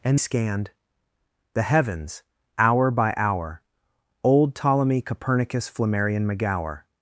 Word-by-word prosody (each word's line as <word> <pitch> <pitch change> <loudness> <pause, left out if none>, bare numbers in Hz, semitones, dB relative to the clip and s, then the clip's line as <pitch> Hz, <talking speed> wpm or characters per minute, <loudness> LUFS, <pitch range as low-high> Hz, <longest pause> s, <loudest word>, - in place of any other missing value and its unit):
And 135 +3 +3
scanned 110 -7 -1 0.8
The 115 - 0
heavens, 105 - -1 0.4
hour 120 +4 +5
by 115 -3 +1
hour, 85 -6 -3 0.6
Old 140 +2 +4
Ptolemy 135 -2 +1
Copernicus 125 -2 -2
Flammarion 105 -2 -1
McGower. 95 -8 -3
110 Hz, 105 wpm, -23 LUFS, 100-130 Hz, 0.8 s, hour